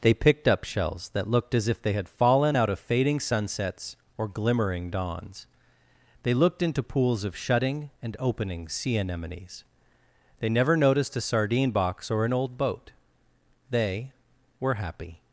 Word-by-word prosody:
They 115 - +7
picked 150 +2 +4
up 115 -6 +5
shells 90 +1 -4
that 105 - -2
looked 120 +1 +1
as 115 -3 +2
if 115 - 0
they 105 - 0
had 100 -3 -3
fallen 135 +4 +4
out 115 -4 +4
of 100 -4 -2
fading 130 - +1
sunsets 110 -6 -3 0.2
or 110 - -3
glimmering 105 -4 -1
dawns 90 -5 -7 0.8
they 120 - +2
looked 170 +9 +3
into 160 -6 0
pools 125 -4 0
of 100 -4 -5
shutting 135 +4 0
and 110 -2 -7
opening 105 -10 -3
sea 115 - -2
anemones. 90 -1 -7 0.8
They 110 - 0
never 125 +8 +4
noticed 140 -2 +3
a - - -1
sardine 115 +4 +1
box 95 -2 -1
or 110 0 +1
an 120 - 0
old 125 0 -2
boat. - - -3 0.8
They 115 -1 -1 0.5
were 130 0 0
happy. 85 -5 -9
115 Hz, 160 wpm, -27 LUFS, 95-130 Hz, 0.8 s, They